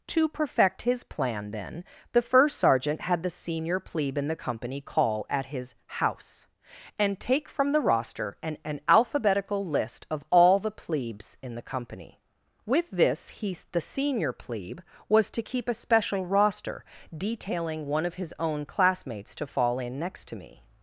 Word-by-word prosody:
To 320 -1 +3
perfect 290 - +1
his 245 +1 0
plan, 105 -5 -4
then, 110 - -8 0.3
the 240 - +5
first 260 +5 +5
sergeant 145 +4 +3
had 175 -2 0
the 180 - 0
senior 165 +1 -2
plebe 145 -6 -4
in 145 0 -1
the 160 - -1
company 125 +1 -6
call 115 -7 0
at 135 -1 -1
his 130 -2 -6
"house," - - -2 0.5
and 200 -2 +1
take 265 +4 +2
from 280 -1 0
the 305 +1 +4
roster 115 - 0
an 155 -2 -5
an 150 -1 -5
alphabetical 205 -5 +4
list 140 -7 -2
of 150 -2 -4
all 180 +2 +8
the 215 +1 -3
plebes 120 - -4
in 125 -3 -9
the 120 - -8
company. 125 -1 -9 0.4
With 325 +9 +1
this - - +2
he 200 -4 -5 0.2
(the 170 -1 0
senior 270 - 0
plebe) 115 - -9 0.3
was 215 -1 +6
to 230 - -1
keep 245 +1 -5
a 240 - +1
special 215 -4 +2
roster, 200 +2 +1 0.3
detailing 170 -5 -3
one 155 +4 0
of 175 - -4
his 180 -3 -6
own 155 -2 -1
classmates 150 - +1
to 150 - -4
fall 125 -2 0
in 125 +2 -5
next 180 +3 -3
to - - -6
me. - - -16
170 Hz, 170 wpm, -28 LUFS, 130-210 Hz, 0.5 s, all